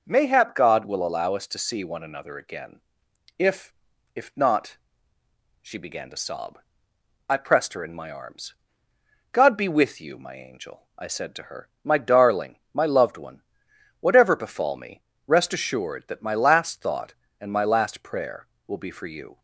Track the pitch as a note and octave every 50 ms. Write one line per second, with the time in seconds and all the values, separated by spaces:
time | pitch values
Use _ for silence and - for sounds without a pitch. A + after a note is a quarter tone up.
0 | _ - F3+ C4+ D4+ B3+ C4+ C4 A3+ B3+ - - C3 A2+ A2 A2 G2+ G2 G2+ F#2
1 | F2 E2+ E2 E2 E2+ F2+ G2 G2 - - - G2+ - - A#2+ G#2+ F#2 E2 E2+ E2
2 | E2 D#2 D2+ C#2+ C#2+ C#2+ C#2+ C#2+ C#2 _ E2 D2 C2 - - _ _ _ _ _
3 | _ _ _ _ _ _ _ - F3 G3 F#3+ - - _ _ _ _ _ _ _
4 | _ _ _ A#2+ - - _ C3+ C#3 B2+ A2 G#2 - - - _ _ _ _ _
5 | _ _ _ _ _ _ _ _ _ _ _ _ _ - - G2+ E2 E2 D2 D#2+
6 | C2+ C2 - - - - D2+ B1+ A1 - - - _ _ _ _ _ _ _ _
7 | _ _ _ _ _ - C#3 C3+ _ - E3 B2 - - - F#2+ E2 D#2+ E2+ E2
8 | D#2+ D#2+ D2 C#2 B1+ A#1 - - - - _ _ _ _ _ _ _ _ _ _
9 | _ _ _ _ _ _ - A#3 C4 C#4+ A3 G#3 G3+ F#3 D#3 D3+ C#3 - - -
10 | D#2+ D2 C3 - - B1+ C2 C2 B1+ B1+ B1+ B1+ - - - _ _ _ _ -
11 | F#2 F2 - - F#2 D#2 _ - - - C#2 - - _ _ _ _ C#3+ D3+ D3
12 | A#2 A#2 B2 B2+ B2+ A#2+ G#2 F2 D2 B1+ - _ _ _ _ C#3 D#3+ D#3 C#3 C3
13 | B2 A2 - E2+ C#2+ B1+ C2+ _ _ _ _ _ _ _ _ _ _ _ _ _
14 | - E3+ G3 B3+ A#3 F#3+ E3+ - A#2 - - - E2 D2 C#2 B1+ B1 B1 - _
15 | _ _ _ _ _ - D3 F3 E3+ - - D#3 - - - A#2 F#2 D#2+ C#2+ C2
16 | _ _ E2+ - G#2+ A2 G#2+ A2 A#2+ C#3 D#3+ E3 E3 - - _ - F#2 D2+ B1
17 | A1 - _ _ _ _ _ _ G#2 G2+ G2+ G#2 G#2 G#2+ A2 A2+ A2 - - -
18 | _ - - F#2+ D#2+ B1+ G1+ - - _ _ _ _ - G2+ F2+ - F2+ - -
19 | G2 E2+ D#2 D2+ C2 - - _